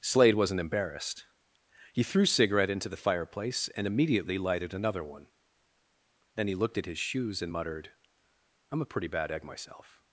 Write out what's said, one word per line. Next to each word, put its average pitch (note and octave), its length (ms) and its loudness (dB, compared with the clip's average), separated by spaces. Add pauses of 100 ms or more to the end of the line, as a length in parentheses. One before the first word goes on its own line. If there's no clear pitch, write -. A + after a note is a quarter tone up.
Slade A#2+ 340 8
wasn't G2 240 2
embarrassed. E2 640 -4 (680)
He - 100 0
threw G3 220 4
cigarette G2+ 460 4
into G2 180 -4
the F2+ 80 -6
fireplace G2+ 720 -2
and G2+ 160 -4
immediately G#2 520 0
lighted F2+ 360 -2
another G2 300 -2
one. D2 240 -14 (1080)
Then G#2+ 120 -2
he F#2+ 80 0
looked G#2 220 0
at F#2+ 80 -2
his E2+ 120 -8
shoes A2+ 440 -4
and E2+ 120 -4
muttered, D#2+ 420 -6 (800)
"I'm D#3 100 -2
a C#3 40 -4
pretty F#2 200 -4
bad D#2 240 -4
egg D#2 140 -6
myself." - 580 -16 (100)